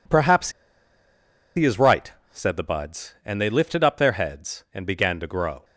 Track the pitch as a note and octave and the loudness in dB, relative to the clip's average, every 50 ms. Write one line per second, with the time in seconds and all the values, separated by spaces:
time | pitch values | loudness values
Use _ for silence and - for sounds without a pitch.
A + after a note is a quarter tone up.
0 | _ - - D#3 C#3+ E3 F3+ F3 - - - _ _ _ _ _ _ _ _ _ | _ 2 2 2 4 4 2 2 2 -6 -14 _ _ _ _ _ _ _ _ _
1 | _ _ _ _ _ _ _ _ _ _ _ E3+ D#3+ C3+ G#2 F#2+ C3+ C3 G#2 - | _ _ _ _ _ _ _ _ _ _ _ 0 0 0 2 4 4 4 4 4
2 | - - - _ _ _ _ - - G2 E2+ E2+ E2 - E2 D2+ D2 D2 - - | 0 -14 -20 _ _ _ _ -4 -4 -4 -4 -4 -6 -4 -6 -6 -6 -10 -14 -18
3 | - - _ _ _ - G2+ G2+ G#2 G#2+ G#2+ C#3+ D#3+ - - E3+ D#3+ D3 - - | -18 -20 _ _ _ -8 -4 -2 -2 0 0 -2 -2 -2 -2 0 0 0 2 2
4 | C#3+ C3+ G#2 - F2+ D2+ C#2+ C#2+ - - - - _ _ _ F#2+ F#2 F#2 F#2+ - | 0 0 2 0 -6 -6 -6 -12 -16 -16 -16 -16 _ _ _ -10 -6 -6 -2 0
5 | G2 F#2 F2 E2 E2 E2 F#2 F2+ F2 D#2+ C#2+ - _ _ _ | 0 -2 -2 -4 -8 -8 -4 -4 -4 -4 -6 -10 _ _ _